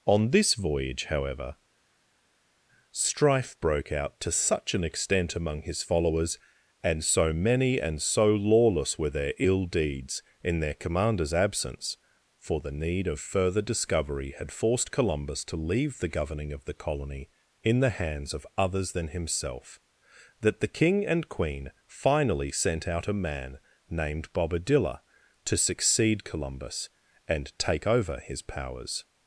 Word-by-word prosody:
On 110 +3 +5
this 205 +3 +7
voyage, 70 - -2
however, 70 -2 -4 1.3
strife 135 -3 +3
broke 75 -2 0
out - - -4
to - - -3
such - - +3
an - - +1
extent 90 -4 0
among 80 -2 -5
his - - -4
followers 85 -1 +1 0.5
and 80 -2 0
so 80 0 +5
many 125 +9 +3
and 80 -3 -3
so 110 - +4
lawless 105 0 +5
were 75 -2 -1
their 70 0 -2
ill 95 0 +3
deeds 70 -5 -2 0.2
in 85 -2 0
their 75 -2 -2
commander's 90 -2 0
absence - - 0 0.4
for - - -3
the 70 - -9
need 85 +6 -2
of - - -3
further 95 +1 +1
discovery 70 - -1
had - - -9
forced 120 +2 +1
Columbus 75 -1 -1
to - - -7
leave 120 - -1
the 90 - -2
governing 75 -1 -5
of 70 -1 -10
the - - -6
colony 70 -2 -7 0.3
in 115 +2 +4
the 135 -1 +4
hands 75 -7 -5
of - - -9
others 95 -1 0
than 85 -3 -4
himself 80 -7 -4 0.6
that 110 0 +1
the 105 - +2
King 185 - +3
and 165 -3 0
Queen 70 -4 -4 0.2
finally 135 - +2
sent 80 +5 0
out 85 +2 -3
a 105 - +1
man 70 -9 -5 0.3
named 80 -1 -4
Bobadilla 90 - +1 0.4
to - - 0
succeed 110 -3 +4
Columbus 65 -4 -7 0.4
and 75 -4 -3
take - - 0
over - - +2
his - - -8
powers. 65 -1 -7
85 Hz, 145 wpm, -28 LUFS, 75-105 Hz, 1.3 s, this